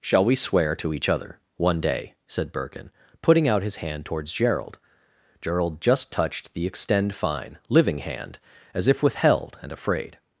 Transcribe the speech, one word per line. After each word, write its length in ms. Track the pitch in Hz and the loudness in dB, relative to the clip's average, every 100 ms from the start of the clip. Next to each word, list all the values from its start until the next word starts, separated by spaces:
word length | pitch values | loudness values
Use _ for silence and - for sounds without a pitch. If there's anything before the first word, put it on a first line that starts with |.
"Shall 240 | - 98 | 2 2
we 100 | 101 | 4
swear 400 | 131 - 92 78 78 | 2 2 2 2 -2
to 160 | 80 | -4
each 140 | 76 - | -2 -2
other, 320 | 78 - - _ - | -2 -4 -18 _ 0
one 220 | 87 82 | 0 2
day?" 360 | 78 62 - _ _ | 0 -2 -6 _ _
said 240 | - 76 | -6 -4
Birkin, 380 | - 67 - - _ _ _ | -6 -8 -10 -18 _ _ _
putting 260 | - 160 147 | 4 6 4
out 160 | 104 | 2
his 140 | 101 - | 0 -6
hand 280 | 82 76 | -6 -6
towards 280 | 73 80 76 | -6 -6 -6
Gerald. 460 | - 120 82 50 - _ _ _ _ _ _ | -2 0 0 -4 -16 _ _ _ _ _ _
Gerald 380 | 82 87 85 78 | -4 0 -2 0
just 320 | 117 135 - | 2 2 0
touched 420 | - 80 - - | -2 -2 -4 -10
the 120 | 87 | -4
extend 500 | 87 - - 101 101 | -4 -4 0 0 0
fine, 440 | - 80 71 - - _ | -2 -4 -4 -8 -18 _
living 300 | 139 113 73 | 4 4 -2
hand, 400 | 78 60 - - _ - _ | -6 -10 -12 -16 _ -20 _
as 140 | 95 101 | 0 2
if 160 | 135 | 4
withheld 540 | 143 - 160 98 82 - | 2 4 4 4 -2 -14
and 100 | 67 | -12
afraid. 460 | 76 - 85 - - _ _ | -6 -2 -2 -4 -14 _ _